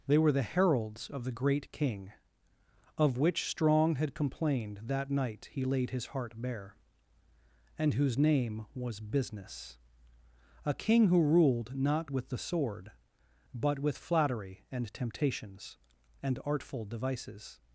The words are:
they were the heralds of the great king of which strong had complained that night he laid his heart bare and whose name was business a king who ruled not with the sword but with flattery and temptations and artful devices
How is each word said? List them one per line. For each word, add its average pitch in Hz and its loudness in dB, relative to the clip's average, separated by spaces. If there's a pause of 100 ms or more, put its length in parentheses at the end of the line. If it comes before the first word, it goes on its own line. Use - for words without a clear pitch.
they 143 6
were 156 6
the 135 2
heralds 120 2
of 127 -6
the 127 -4
great 139 0
king 101 -4 (880)
of 139 2
which 156 0
strong 156 4
had 139 -2
complained 127 -2
that 135 -4
night 131 -2
he 131 -4
laid 131 0
his 127 -4
heart 113 -8
bare 113 -8 (1000)
and 151 2
whose 127 2
name 123 2 (100)
was 120 -6
business 107 -6 (880)
a 147 0
king 226 4
who 175 6
ruled 147 4
not 143 0
with 135 -2
the 123 -4
sword 107 -4 (600)
but 139 -2
with 143 -2
flattery 123 -2
and 120 -4
temptations 117 -4 (440)
and 131 0
artful 135 -4
devices 113 -8 (140)